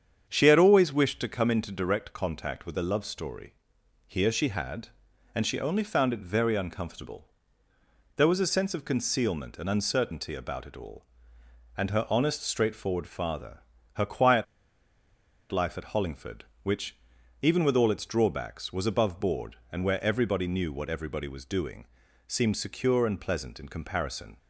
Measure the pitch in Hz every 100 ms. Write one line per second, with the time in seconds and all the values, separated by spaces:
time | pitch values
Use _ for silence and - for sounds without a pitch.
0 | _ _ _ - 147 151 190 202 165 139
1 | 139 - 113 - 117 113 107 95 90 104
2 | - - 90 78 76 67 - 78 87 104
3 | - - 76 53 50 _ _ _ _ _
4 | _ 92 101 113 143 95 64 87 - _
5 | _ _ _ - 110 - 139 196 208 151
6 | 131 113 87 107 117 107 87 85 87 -
7 | 62 50 - _ _ _ _ _ _ _
8 | _ - 156 180 185 185 196 165 - 127
9 | - - 113 80 62 - 87 104 - 131
10 | 120 80 - 71 64 65 67 65 53 53
11 | _ _ - - - - - - 98 107
12 | - 110 147 - - - 110 110 98 90
13 | 82 - 85 76 57 - _ _ _ -
14 | 101 - 127 120 - _ _ _ _ _
15 | _ _ _ _ _ 92 87 - - 107
16 | 90 71 - 55 - _ 98 101 - -
17 | _ _ - _ 143 170 151 123 117 104
18 | - 117 110 69 57 - - 92 101 98
19 | 110 87 98 69 55 - _ 87 92 95
20 | 107 110 110 95 90 92 85 69 73 82
21 | 78 76 71 67 - 98 71 50 57 _
22 | _ _ _ - 117 98 101 - 127 123
23 | 117 95 - 85 65 57 67 82 76 92
24 | 69 - 53 53